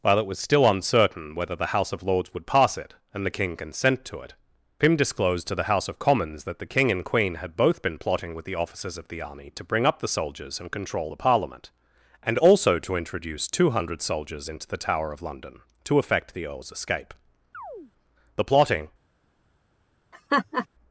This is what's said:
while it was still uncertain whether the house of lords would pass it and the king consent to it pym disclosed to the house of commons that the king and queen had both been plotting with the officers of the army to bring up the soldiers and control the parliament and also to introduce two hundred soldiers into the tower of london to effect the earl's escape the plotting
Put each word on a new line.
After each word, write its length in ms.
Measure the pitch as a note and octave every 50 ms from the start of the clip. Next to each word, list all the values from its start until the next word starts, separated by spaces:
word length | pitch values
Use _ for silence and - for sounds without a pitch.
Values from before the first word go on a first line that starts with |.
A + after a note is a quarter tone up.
while 160 | - G#2+ G2
it 80 | G#2 A2
was 140 | F#2+ F#2+ -
still 280 | - - C#3+ D3 C3+
uncertain 680 | A2+ G2 F#2+ - - - A#2 G#2 F#2+ - F2 D#2 D2+ D#2
whether 200 | E2+ F2 F2 F2
the 220 | D#2+ E2 - -
house 160 | G#2 F#2+ - G#2
of 100 | F2 F#2
lords 300 | F#2+ F#2+ F#2 F2+ - -
would 140 | - -
pass 300 | - - C#3 C3 A#2+ -
it 180 | - - - - _ _ _ -
and 120 | G#2 G2
the 60 | F#2+
king 240 | - - G2 F2+ E2
consent 480 | - D#2 D#2 - - - C3 C3 - -
to 160 | - - C#2+
it 120 | C2+ - - _ _ _ _ _ _ _ _ _
pym 160 | - D#3 E3
disclosed 520 | D3 C3+ - - - G2+ F2+ F2+ F2 -
to 80 | - G2
the 140 | E2+ E2 -
house 180 | G#2 F#2 -
of 120 | - F2+ _
commons 440 | - C#3+ C#3+ A2+ E2+ D#2 D2+ D2+ -
that 120 | F#2 E2+
the 80 | - -
king 260 | - - C3 C3+ B2
and 140 | G2 F#2 E2+
queen 300 | - - A#2 G#2 F#2+ E2+
had 200 | D#2+ F#2 E2 D#2
both 280 | - A#2+ D#3+ F3 - -
been 160 | F#2 D#2+ D2+
plotting 340 | - G#2 F#2 F2 - E2+ E2
with 120 | D#2+ -
the 100 | F#2+ F#2
officers 420 | E2+ E2+ - - - - F#2+ E2
of 120 | E2+ E2 _
the 120 | F2 E2
army 300 | D2+ D2 C#2+ C#2 C#2 C#2+
to 140 | _ - -
bring 200 | - A2+ A2 A#2+
up 160 | D3 - -
the 80 | - -
soldiers 500 | - G2+ D#2+ D2 C#2+ - D2+ C#2 - -
and 140 | F2+ E2+
control 380 | - G#2+ F#2+ - - F#2 D#2+ D#2+
the 80 | D#2+
parliament 540 | - - C3 B2 A2 F2+ C2+ B1 B1 - - _ _ _ _ _ _ _ _ _ _
and 160 | - A#2 A2+
also 420 | B2 D3+ F3+ G#3 F#3 - - F2+
to 200 | E2 - - F#2
introduce 500 | F2 E2+ - - F2+ - E2 D#2 D2+ -
two 220 | - - - F3+ D#3
hundred 320 | A#2 G#2+ E2+ E2 E2+ D#2+
soldiers 480 | - - F#2 D#2 D2+ - D#2+ D2 D2 D#2+
into 180 | D#2 D2+ -
the 80 | _ G#2
tower 380 | - - - F2+ D#2+ D#2 D#2 D2+
of 80 | D2
london 380 | E2+ D#2+ C#2+ C2+ C2 C#2 C2 B1 _ _ _ _ _
to 120 | - C#3+
effect 360 | C#3+ - - - E2+ - - -
the 120 | F2+ E2
earl's 260 | D2 C#2+ C2 - -
escape 420 | - - - - F#2 D2+ - _ - _ _ _ _ _ _ _ - C6+ A#5+ F#5 C#5 G4+ D4+ A#3 _ _ _ _ _ _ _ _ _
the 100 | - -
plotting 440 | - C#3 C#3 D3 - - D#2 D#2 - _ _ _ _ _ _ _ _ _ _ _ _ _ _ _ _ _ _ _ _ _ _ _ _ - - _ _ C#4+ C4+ - _ - B3 G#3 _ _ _ _ _